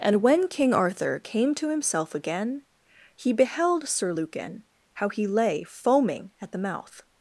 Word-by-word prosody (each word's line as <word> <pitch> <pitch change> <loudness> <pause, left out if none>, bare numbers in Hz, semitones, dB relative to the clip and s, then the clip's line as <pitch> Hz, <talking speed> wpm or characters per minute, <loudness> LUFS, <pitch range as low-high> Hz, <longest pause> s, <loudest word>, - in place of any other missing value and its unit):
And 205 0 +3
when 310 +9 +6
king 275 -7 +2
Arthur 180 +1 0
came 245 +6 0
to 310 +1 -3
himself 235 - -1
again, 205 - -4 0.5
he 255 - -1
beheld 305 +6 +2
Sir 190 -8 0
Lucan 170 +6 -7 0.3
how 205 0 -2
he 210 0 -3
lay 215 +2 +1
foaming 245 -7 +1
at 195 +1 -14
the 200 - -7
mouth. 200 - -7
225 Hz, 160 wpm, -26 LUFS, 195-280 Hz, 0.5 s, when